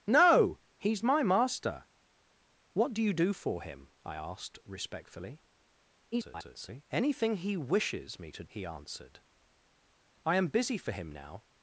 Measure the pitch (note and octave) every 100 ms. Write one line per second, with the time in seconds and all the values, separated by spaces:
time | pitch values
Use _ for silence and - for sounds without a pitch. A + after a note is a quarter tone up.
0 | - C4+ F4 A#3+ G#2+ D#2 _ _ G#3 G#3+
1 | A3+ D4+ A3+ F#3+ B3 - G#2 C#2 - _
2 | _ _ _ _ _ _ _ F#3 C#4+ A3
3 | A3 E3 F#3 G3 C3 F2+ D#2+ C#2 C2+ _
4 | - D#2 D#2 F#2 - - - F#2+ - F2
5 | - - F#2 D3+ _ _ _ _ _ _
6 | _ A#3 - - C#2 - - B2 _ D3+
7 | C4+ C4+ A3+ G3+ F#3+ G3 B2+ G3+ - E2+
8 | C2+ - E2 - E2+ G#2+ F2+ D#2 D2 -
9 | C2 - _ _ _ _ _ _ _ _
10 | _ _ D#3+ F#3 F3 A3+ B3 G#3+ - F#2+
11 | E2 D2 C#2+ F#2 _ _